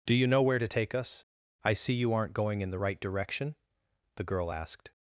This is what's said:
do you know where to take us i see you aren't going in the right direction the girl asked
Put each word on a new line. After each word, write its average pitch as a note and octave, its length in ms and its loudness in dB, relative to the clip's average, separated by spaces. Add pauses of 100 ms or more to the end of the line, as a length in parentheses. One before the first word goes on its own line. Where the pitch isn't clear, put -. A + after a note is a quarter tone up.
do A#2+ 80 2
you B2+ 140 4
know C3+ 140 6
where C3 180 4
to A2+ 80 0
take A2 300 -2
us - 300 -6 (380)
i A2 100 2
see B2+ 200 0
you A#2+ 200 2
aren't A2 200 0
going G#2 280 -2
in F#2 100 -2
the F#2 80 -4
right G2 240 -2
direction G2 540 -4 (600)
the G2+ 80 -4
girl F2 260 -2
asked D#2+ 420 -8 (240)